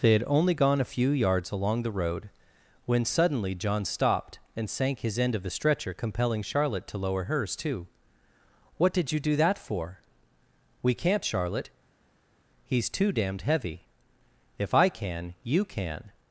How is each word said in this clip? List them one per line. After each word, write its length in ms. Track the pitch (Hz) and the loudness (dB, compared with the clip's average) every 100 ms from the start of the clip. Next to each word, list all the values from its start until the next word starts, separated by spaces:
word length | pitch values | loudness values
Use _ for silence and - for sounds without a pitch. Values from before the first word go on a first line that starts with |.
They 120 | 117 | 6
had 100 | 107 | 4
only 280 | 120 143 180 | 4 2 4
gone 280 | 156 139 139 | 4 2 2
a 40 | |
few 260 | 127 - 127 | 0 0 2
yards 400 | 143 98 92 87 | 4 4 2 0
along 320 | 98 98 117 | -2 0 0
the 80 | 113 | -2
road 380 | 101 85 87 107 _ _ _ _ _ | 0 -2 -2 -8 _ _ _ _ _
when 200 | - 120 | 0 0
suddenly 480 | 117 - 170 139 95 | 2 2 2 2 -2
John 320 | 92 101 104 | -2 0 0
stopped 540 | 101 - 127 95 - - _ | -2 0 0 0 -4 -20 _
and 140 | - 110 | -8 -6
sank 320 | - 135 131 | -2 -2 -2
his 160 | 113 104 | -4 0
end 180 | 123 | 0
of 80 | 107 | 0
the 80 | 92 | -4
stretcher, 420 | - 151 147 - | -2 0 0 -4
compelling 480 | 90 113 113 120 110 | -4 -4 -2 0 -2
Charlotte 460 | 101 143 147 101 - | -2 0 0 -2 -6
to 100 | 104 | -4
lower 280 | 95 95 | -2 -2
hers 300 | 92 147 104 | -2 -2 -4
too. 320 | - 156 107 85 _ _ _ _ _ _ _ _ _ | -6 -4 -6 -8 _ _ _ _ _ _ _ _ _
"What 160 | 180 | 2
did 180 | 185 147 | 2 0
you 80 | 151 | -2
do 160 | 151 | 0
that 240 | 143 165 202 | 2 2 0
for?" 400 | - 98 82 92 _ _ _ _ _ _ _ _ | -4 -4 -4 -10 _ _ _ _ _ _ _ _
"We 140 | 123 | 0
can't, 280 | 120 175 196 | 2 0 0
Charlotte. 460 | - 98 90 107 - _ _ _ _ _ _ _ _ _ _ | 0 -2 -2 -4 -6 _ _ _ _ _ _ _ _ _ _
He's 220 | 127 - | -2 -2
too 240 | - 202 | 0 0
damned 300 | 127 95 95 | 2 -2 -2
heavy." 400 | 95 156 90 80 _ _ _ _ _ _ _ - | -2 -2 -2 -8 _ _ _ _ _ _ _ -6
"If 160 | 101 | 2
I 140 | 131 180 | 4 4
can, 460 | - 98 85 87 - | 0 -6 -4 -8 -10
you 220 | 117 160 208 | -2 -2 0
can." 460 | - 87 78 104 - _ | -4 -4 -6 -10 -20 _